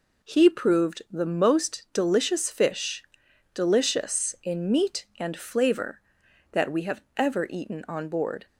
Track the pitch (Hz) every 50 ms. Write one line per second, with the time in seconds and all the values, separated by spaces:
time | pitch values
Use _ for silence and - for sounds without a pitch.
0 | _ _ _ _ _ - - 302 330 349 330 - - 226 175 170 170 160 165 -
1 | - _ - 165 175 165 170 170 185 226 294 320 - - - - - _ _ 208
2 | 180 170 180 233 277 - 370 320 - - - - 202 - - - - - - -
3 | _ _ _ _ _ _ _ _ _ _ _ - 180 175 190 240 262 - - -
4 | - - - - - - - _ _ 180 175 170 175 185 226 311 392 392 - -
5 | - _ _ - 175 170 165 - - - - 233 254 262 214 - - - - _
6 | _ _ _ _ _ _ _ _ _ _ - 165 - - 151 165 165 196 - -
7 | _ _ _ - 262 285 - 190 170 - - 180 - - - 156 - - 170 156
8 | 156 156 165 165 151 - - - - _ _